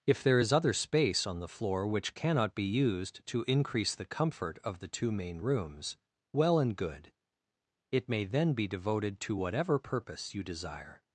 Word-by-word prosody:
If 140 Hz, -, +4 dB
there 130 Hz, -3 st, +7 dB
is 120 Hz, -3 st, +4 dB
other 150 Hz, +1 st, +5 dB
space 155 Hz, -7 st, +3 dB
on 90 Hz, -4 st, -5 dB
the 85 Hz, -, -8 dB
floor 95 Hz, -2 st, -2 dB
which 105 Hz, -2 st, -1 dB
cannot 150 Hz, -, +1 dB
be 105 Hz, -, -2 dB
used 100 Hz, -3 st, 0 dB
to 120 Hz, -2 st, -2 dB
increase 130 Hz, -5 st, +2 dB
the -, -, -10 dB
comfort 155 Hz, 0 st, -2 dB
of 100 Hz, -6 st, -6 dB
the -, -, -10 dB
two 120 Hz, -1 st, -2 dB
main 90 Hz, -5 st, -5 dB
rooms, 95 Hz, -, -2 dB, 0.3 s
well 160 Hz, +3 st, +5 dB
and 120 Hz, -7 st, +1 dB
good; -, -, -7 dB, 0.8 s
it 130 Hz, -1 st, 0 dB
may 110 Hz, -4 st, 0 dB
then 145 Hz, -, +2 dB
be 110 Hz, -5 st, -1 dB
devoted 105 Hz, +1 st, -2 dB
to 110 Hz, -, -2 dB
whatever 140 Hz, -, +1 dB
purpose 130 Hz, -5 st, -6 dB
you 100 Hz, -1 st, -5 dB
desire. 80 Hz, -5 st, -9 dB
110 Hz, 185 wpm, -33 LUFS, 95-135 Hz, 0.8 s, there